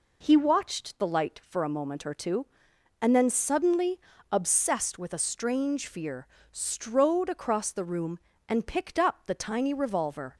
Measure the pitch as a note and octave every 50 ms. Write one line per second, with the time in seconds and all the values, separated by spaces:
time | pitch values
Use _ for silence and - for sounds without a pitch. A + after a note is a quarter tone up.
0 | _ _ _ _ - - D4+ D4+ C#4+ D4 D#4+ G4 F#4+ - - - - - - _
1 | G#3 E3+ E3 D#3+ D#3 - _ - _ _ - F#3 D#3+ D3 D3 D3+ C#3+ C#3 C#3 D3
2 | - D3 D3 - - F3 F3 A#3 C#4 _ _ _ _ _ _ _ _ _ _ _
3 | A3+ A#3 B3 B3 B3+ B3 - - - - C#4 D4+ D#4 F4 F4 F4 F4+ F4+ F#4 -
4 | _ - - - - _ G3+ G3 F3 - - - - - C#4+ A3+ - - - -
5 | F3+ F3 - E3 - - - - - A#3+ B3+ C4 C#4 C#4+ C#4+ C#4 - - - F3+
6 | D#3+ D3+ C3 B2+ C3+ _ _ - - _ _ - - - - - - A3+ A3 C4+
7 | C#4 D#4 E4+ F4+ F#4 F#4 F4 - - - A3 G#3+ G3+ - - G3+ F3+ E3+ F3 F3
8 | E3 D#3+ E3+ E3+ _ _ _ _ _ - A3 A#3 - - - F4 - - - E4
9 | F4 E4 - _ _ - F3+ _ - - G#3+ A#3 C4 C#4 C#4+ C4+ C#4+ A#3+ G3 F3+
10 | D#3+ D3 D3 D#3 C3+ C3 -